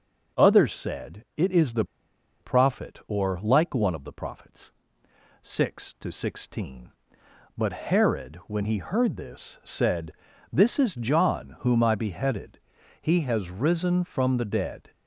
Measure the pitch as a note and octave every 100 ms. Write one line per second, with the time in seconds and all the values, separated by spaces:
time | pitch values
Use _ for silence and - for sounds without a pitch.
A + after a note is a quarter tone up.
0 | _ _ _ - E3 G3+ C#3 - G2+ D2+
1 | B1 F2+ - - F#3 F#3 C#3+ A#2 - _
2 | _ _ _ _ - B2+ C3+ - - -
3 | - G#2 F#2+ F2+ G#2 C3+ E3+ B2 G2+ D#2+
4 | C#2+ - C2+ - - - - _ _ _
5 | _ _ _ _ - - B2+ - - -
6 | A2+ - A2+ - - - E2 B1+ - _
7 | _ _ _ - - - G#2+ - - G3
8 | G3+ D#2+ C2 E2+ - G#2 G#2 G#2+ - G#3
9 | B3 G2 G2 B2 - - - - A#2 F2
10 | D#2+ - - - _ A#2 A#3 - B3+ A#2+
11 | A2+ D3+ F3+ D2+ - - B2+ A#2 A#2 G#2+
12 | G#2+ F2 C3+ G#2+ C2+ - _ _ - _
13 | - F3 C3+ A2+ F2+ F#2 D3 E3+ F3 F3+
14 | F3 - C3 B2+ A2 G#2 E2 A1+ - _